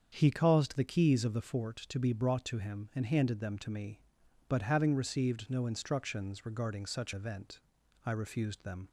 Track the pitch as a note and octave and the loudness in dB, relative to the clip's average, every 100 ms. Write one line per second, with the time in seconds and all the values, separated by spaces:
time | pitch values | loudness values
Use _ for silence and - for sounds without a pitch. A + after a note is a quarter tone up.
0 | _ - D3+ - E3 D#3 C#3 - B2 - | _ 4 4 6 6 6 4 -2 0 4
1 | D#3+ B2+ A#2 A2+ - B2+ A2+ A2+ - C3+ | 6 6 2 -2 -4 -4 -4 -10 -6 0
2 | B2 A2 B2+ B2+ - A2+ G2+ G#2 G#2 C#3+ | 0 2 0 0 -2 -6 -4 -6 -6 -4
3 | A2+ D#3 B2+ G#2+ G#2+ G2+ - G#2+ G#2 G#2 | 0 2 2 0 -4 -6 -6 -6 -8 -12
4 | _ _ _ _ _ C3 - D3+ D3+ C3+ | _ _ _ _ _ -2 2 4 4 2
5 | B2 C#3 B2+ A#2 G#2+ B2+ A#2+ A2 - C#3 | 0 0 0 -2 -4 -2 -2 -4 -2 -4
6 | - A2 G2 G2 A#2 A2 A2+ G2+ G2 - | -2 -6 -6 -8 -8 -4 -4 -4 -6 -6
7 | A#2 G2+ A2+ G2 - - _ _ _ _ | -6 -6 -8 -10 -12 -18 _ _ _ _
8 | - A2 G#2+ - G#2+ - G2 F#2 F#2+ | -4 -4 -4 -4 -4 -6 -10 -10 -10